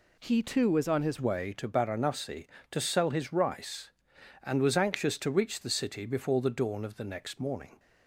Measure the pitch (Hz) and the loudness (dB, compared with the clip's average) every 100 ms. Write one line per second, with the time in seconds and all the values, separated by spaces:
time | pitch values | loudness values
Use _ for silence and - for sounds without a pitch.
0 | _ _ - 233 226 269 233 156 151 156 | _ _ 0 0 2 4 6 4 4 2
1 | 156 139 123 92 95 98 117 123 113 110 | 2 0 0 0 -2 -6 -2 0 0 2
2 | 143 - - 78 - - - 156 - 185 | 0 -2 -8 -10 -12 -20 -6 -4 0 2
3 | 170 147 135 165 160 - - - - _ | 2 0 -2 0 0 -2 -10 -12 -14 _
4 | _ - - - 139 135 135 139 202 - | _ -20 -20 -14 -2 2 4 4 2 2
5 | 151 - 143 151 226 - 120 - - - | 0 0 2 2 0 -6 -4 -2 -4 -6
6 | 107 131 139 131 131 120 117 104 107 107 | -4 -4 2 2 2 0 -2 -2 -6 -6
7 | 104 92 - - 131 113 73 - _ _ | -8 -8 -10 -6 -6 -6 -10 -20 _ _